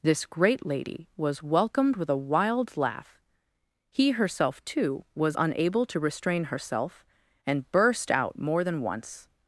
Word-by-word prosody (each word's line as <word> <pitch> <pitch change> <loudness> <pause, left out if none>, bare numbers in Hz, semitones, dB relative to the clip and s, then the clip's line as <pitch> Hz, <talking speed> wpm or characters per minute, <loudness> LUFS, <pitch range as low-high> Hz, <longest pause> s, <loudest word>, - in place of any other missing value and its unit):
This 155 -1 +3
great 190 +9 +2
lady 150 +3 -6
was 145 -3 -2
welcomed 220 - +3
with 165 -4 -5
a 140 - +3
wild 195 - +1
laugh; - - -3 0.7
he 275 +1 +4
herself, 220 -9 0
too, 135 -1 -2
was 155 -1 0
unable 165 +8 +2
to 175 - -4
restrain 170 +3 -1
herself, 145 - -5 0.4
and 140 -1 -1
burst 225 +6 +4
out 130 -2 +1
more 160 +4 0
than 175 -5 -2
once. 110 -2 -7
165 Hz, 145 wpm, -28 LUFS, 150-210 Hz, 0.7 s, he